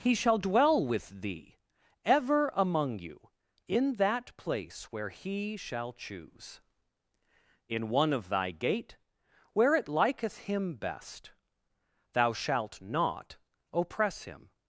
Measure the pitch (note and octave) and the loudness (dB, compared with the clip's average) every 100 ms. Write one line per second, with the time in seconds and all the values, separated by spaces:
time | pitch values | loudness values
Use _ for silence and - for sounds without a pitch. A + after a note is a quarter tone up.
0 | B3 A#3 A#3+ A3 F#3+ G3+ D4 D4+ C3 A2+ | 2 4 4 4 4 6 6 4 2 0
1 | - F#3+ F#2+ E2+ - _ _ _ _ _ | -2 -6 -6 -6 -10 _ _ _ _ _
2 | F#3 C#4+ B3+ D4 D4 - F#3+ E3 C#3+ G#2+ | 2 2 4 2 2 0 0 2 0 -4
3 | E2+ C#2+ - _ _ _ - G#3 C#4 G#3+ | -8 -14 -20 _ _ _ -2 2 2 2
4 | G3 A#3+ B3+ - F3+ B2 E2+ - - A2 | 2 2 -6 -10 -4 -4 -4 -14 -10 -6
5 | G#2 - F#3+ G2 G#2 G#2+ - A#2+ A#2+ - | -6 -8 -6 -6 -6 -8 -8 -6 -6 -10
6 | - G2 D#2 - - - _ _ _ _ | -12 -10 -12 -18 -20 -20 _ _ _ _
7 | _ _ _ _ _ _ _ A2+ A2 B2 | _ _ _ _ _ _ _ -4 2 2
8 | D#3 C3+ F#2 G2 F#2 D#2+ A#2+ A3+ A#3 - | 4 2 0 -2 -2 -2 -2 -2 -6 -20
9 | _ _ _ _ _ G3+ B3+ D4+ - D3+ | _ _ _ _ _ 2 4 2 0 2
10 | G#3+ C4+ G#3+ - - G3+ F#3+ B2+ F#2 D2 | 2 2 -6 -6 -4 -2 -2 -4 -6 -6
11 | - - - _ _ _ _ _ _ _ | -14 -18 -20 _ _ _ _ _ _ _
12 | _ B2 A#2+ A2 - C3 G#2+ - F#2+ D3 | _ 2 2 2 -2 -2 -2 -12 -4 0
13 | C#3+ D#2+ - - _ _ _ E3+ F3 - | 0 -2 -14 -20 _ _ _ -4 -4 0
14 | G#3 - - C#2+ - _ | -2 -2 -14 -14 -20 _